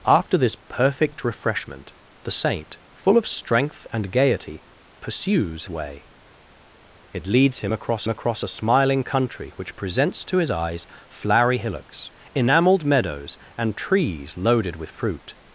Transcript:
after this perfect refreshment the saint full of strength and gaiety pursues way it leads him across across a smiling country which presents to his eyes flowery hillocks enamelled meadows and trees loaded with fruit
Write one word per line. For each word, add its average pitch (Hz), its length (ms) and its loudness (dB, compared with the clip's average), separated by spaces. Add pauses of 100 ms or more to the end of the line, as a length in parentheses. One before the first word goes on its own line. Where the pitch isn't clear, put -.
after 160 320 4
this 127 180 2
perfect - 680 -2
refreshment 107 680 -4 (300)
the - 80 -4
saint 107 480 -2 (120)
full - 260 4
of 220 100 2
strength - 680 -2
and 104 180 -4
gaiety 107 520 0 (360)
pursues 107 680 -2
way 76 380 -8 (1040)
it 82 140 -8
leads 131 340 4
him 101 120 -2
across 113 380 -2
across 113 360 -2
a 101 40 -4
smiling 135 560 2
country 127 540 -4
which - 180 -10
presents 117 500 -2
to - 120 -2
his 165 140 0
eyes 85 360 -2 (220)
flowery 120 480 2
hillocks 98 540 -8 (240)
enamelled 160 500 4
meadows 90 520 0 (200)
and 113 180 -2
trees 92 600 -2
loaded 95 400 0
with 80 140 -10
fruit - 440 -6 (200)